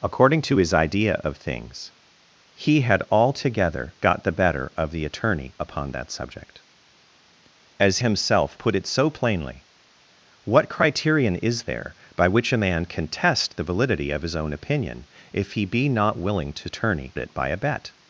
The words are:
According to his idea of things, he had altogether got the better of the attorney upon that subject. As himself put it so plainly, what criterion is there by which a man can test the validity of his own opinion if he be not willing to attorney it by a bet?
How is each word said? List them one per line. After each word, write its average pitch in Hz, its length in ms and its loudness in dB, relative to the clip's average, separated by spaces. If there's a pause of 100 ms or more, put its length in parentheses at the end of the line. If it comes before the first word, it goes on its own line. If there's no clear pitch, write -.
According 135 420 4
to - 140 2
his 90 160 4
idea 90 500 2
of 73 140 -4
things, 58 540 -10 (600)
he 151 280 2
had 117 300 4
altogether 107 880 0
got - 220 2
the 95 80 0
better 78 440 0
of 78 160 -2
the 80 140 -4
attorney 73 540 -4
upon 71 320 -6
that 64 200 -10
subject. - 500 -14 (1160)
As 98 200 4
himself 101 640 0
put 107 160 0
it 95 100 -2
so 143 240 0
plainly, 85 560 -4 (760)
what 143 260 4
criterion 131 680 2
is 117 260 -2
there - 320 -8 (220)
by 87 100 6
which 110 240 2
a 127 60 2
man 90 280 2
can 80 220 -6
test - 500 -2
the 82 60 -4
validity 87 480 0
of 73 120 -2
his 82 120 -6
own 78 180 -2
opinion 71 540 -6 (260)
if 98 200 -2
he 104 120 0
be 120 240 0
not 107 300 2
willing 87 360 -2
to - 140 -12
attorney 82 540 -4
it 64 160 -8
by 67 160 -4
a 82 80 -2
bet? - 340 -6 (180)